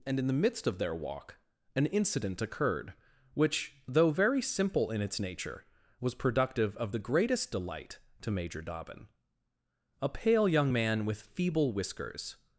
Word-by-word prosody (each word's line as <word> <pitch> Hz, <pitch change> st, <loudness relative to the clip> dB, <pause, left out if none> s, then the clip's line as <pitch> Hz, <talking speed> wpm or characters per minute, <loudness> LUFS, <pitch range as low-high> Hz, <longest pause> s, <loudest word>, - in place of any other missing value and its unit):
And 135 Hz, 0 st, 0 dB
in 130 Hz, -, 0 dB
the 135 Hz, -, +2 dB
midst 225 Hz, -, +1 dB
of 90 Hz, -, 0 dB
their 80 Hz, -, -1 dB
walk 80 Hz, -, -9 dB, 0.4 s
an 135 Hz, +2 st, +3 dB
incident 155 Hz, -, 0 dB
occurred -, -, -1 dB, 0.4 s
which, 150 Hz, -2 st, +1 dB
though 160 Hz, +5 st, +6 dB
very 215 Hz, -, +4 dB
simple 200 Hz, -, +1 dB
in 110 Hz, -2 st, -1 dB
its 105 Hz, 0 st, -2 dB
nature, 95 Hz, -5 st, -5 dB, 0.4 s
was 125 Hz, -1 st, -1 dB
productive 130 Hz, -4 st, +1 dB
of 115 Hz, -2 st, -4 dB
the 115 Hz, -, -1 dB
greatest 215 Hz, -, +2 dB
delight 90 Hz, -1 st, -6 dB, 0.2 s
to 115 Hz, -, -4 dB
Major 85 Hz, -5 st, -4 dB
Dobbin. 80 Hz, 0 st, -10 dB, 0.9 s
A -, -, +2 dB
pale 225 Hz, -2 st, +4 dB
young 145 Hz, -6 st, +4 dB
man 110 Hz, -3 st, +2 dB
with 110 Hz, 0 st, -3 dB
feeble 155 Hz, +3 st, 0 dB
whiskers 100 Hz, -2 st, -5 dB
130 Hz, 155 wpm, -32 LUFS, 105-165 Hz, 0.9 s, though